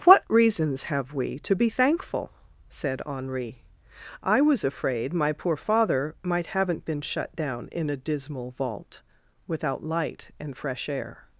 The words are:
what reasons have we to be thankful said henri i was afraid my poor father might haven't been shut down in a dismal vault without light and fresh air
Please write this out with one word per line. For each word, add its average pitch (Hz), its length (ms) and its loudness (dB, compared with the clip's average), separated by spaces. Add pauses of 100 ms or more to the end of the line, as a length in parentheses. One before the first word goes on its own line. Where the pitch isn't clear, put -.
what 370 240 10
reasons 214 560 4
have 139 300 -4
we 127 260 -2
to - 160 2
be 220 140 4
thankful 262 640 0 (380)
said - 360 -4
henri 131 540 -6 (640)
i 233 200 4
was 294 220 4
afraid 131 480 0
my 151 200 2
poor 160 240 0
father 175 680 0
might 175 260 -2
haven't 185 360 -2
been 147 160 -2
shut - 340 -6
down 127 380 -4
in 156 180 -2
a 143 60 -2
dismal 135 560 -4
vault - 500 -6 (440)
without 156 360 -2
light 160 560 -4
and 147 180 -8
fresh - 340 -6
air 117 380 -6 (140)